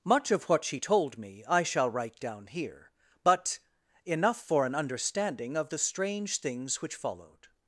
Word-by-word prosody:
Much 255 +2 +4
of 200 - +2
what 160 -2 +5
she 140 - -3
told 145 - +2
me 100 0 -14
I 175 0 +6
shall 130 -6 +2
write 115 -2 -5
down 105 -5 -8
here; - - -9 0.3
but 180 0 +5 0.5
enough 190 +8 +2
for 145 -4 +3
an 130 +2 -2
understanding 145 0 -2
of 155 -1 -1
the 160 - -5
strange 200 +5 0
things 130 0 -3
which - - -6
followed. - - -9
155 Hz, 170 wpm, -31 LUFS, 125-190 Hz, 0.5 s, I